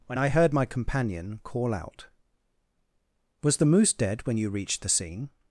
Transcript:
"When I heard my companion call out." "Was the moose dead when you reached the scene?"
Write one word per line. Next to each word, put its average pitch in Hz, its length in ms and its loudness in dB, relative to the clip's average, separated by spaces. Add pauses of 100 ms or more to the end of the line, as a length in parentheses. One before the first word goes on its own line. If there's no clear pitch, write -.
"When 127 120 -4
I 139 120 2
heard 156 260 4
my 139 120 2
companion 107 760 -4
call 120 300 -4
out." - 340 -10 (1400)
"Was 143 140 2
the 156 80 4
moose 185 280 6
dead 110 320 -2
when 117 120 -2
you 107 120 -2
reached 98 320 -6
the 101 80 -6
scene?" 95 400 -4 (220)